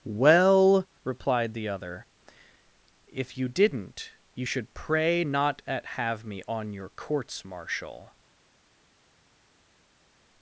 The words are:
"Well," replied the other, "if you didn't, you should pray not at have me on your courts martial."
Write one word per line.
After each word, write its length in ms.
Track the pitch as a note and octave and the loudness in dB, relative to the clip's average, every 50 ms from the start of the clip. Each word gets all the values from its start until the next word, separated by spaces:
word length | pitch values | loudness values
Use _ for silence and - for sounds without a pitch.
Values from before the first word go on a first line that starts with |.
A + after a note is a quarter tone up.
| _ | _
"Well," 840 | G#2 G#2 G#2 B2+ D3+ E3 F3 F#3 F#3+ G3 F#3+ F#3+ F#3+ G3 F#3+ F#3 _ _ _ _ | -6 -2 4 6 8 8 8 8 6 6 8 8 6 6 4 2 _ _ _ _
replied 500 | C3 B2 - - C#3+ B2+ A#2+ A#2+ A#2 A2 | -6 -6 -2 -2 0 0 0 0 -2 -4
the 140 | A2+ G#2+ | -4 -4
other, 400 | G#2 G2 F#2+ F#2+ F2+ F2+ F2+ - _ _ _ _ - - - - - _ _ _ _ _ _ _ _ _ _ _ | -4 -4 -4 -6 -10 -12 -12 -14 _ _ _ _ -20 -20 -20 -20 -20 _ _ _ _ _ _ _ _ _ _ _
"if 300 | - - B2+ C3 - - | -12 -8 -8 -8 -6 -4
you 120 | B2+ C3 B2+ | -6 -6 -4
didn't, 640 | B2+ F3 G3+ A3 D#3 A#2 F#2+ - - - - - - _ _ _ _ | 4 4 4 4 4 -4 -8 -10 -14 -16 -16 -16 -18 _ _ _ _
you 120 | B2+ B2+ | -8 -6
should 300 | - - B2+ A2 - _ | -4 -4 -6 -6 -8 _
pray 500 | - - - D#3 D#3 D#3 E3+ F3 F3 | -14 -4 -2 0 0 2 2 0 0
not 400 | F3 D3 C#3 C#3+ C#3+ D3 C#3 - _ | 0 0 0 2 0 0 -2 -4 _
at 200 | - C3+ B2+ - | -6 -6 -6 -6
have 400 | - - - A#2+ A#2 A2+ G#2+ A2 | -8 -6 -4 -2 -2 -2 -4 -6
me 180 | A2 G2+ G2 - | -10 -10 -10 -6
on 240 | - A2+ A2+ G#2+ G#2+ G#2 | -6 -6 -6 -6 -6 -8
your 160 | G2 F#2+ F#2 | -10 -10 -12
courts 540 | _ - - - D3+ C#3+ B2 - - - - | _ -16 -6 -4 -4 -4 -4 -6 -12 -14 -12
martial." 680 | F#2+ F#2 F2 E2 D2+ - - F2 D#2 A1+ B1 F#2+ - _ _ _ _ _ _ _ _ _ _ _ _ _ _ _ _ _ _ _ _ _ _ _ _ _ _ _ _ _ _ _ _ _ _ _ _ _ _ _ _ _ _ _ _ _ _ | -12 -12 -12 -8 -8 -8 -8 -8 -10 -12 -14 -16 -20 _ _ _ _ _ _ _ _ _ _ _ _ _ _ _ _ _ _ _ _ _ _ _ _ _ _ _ _ _ _ _ _ _ _ _ _ _ _ _ _ _ _ _ _ _ _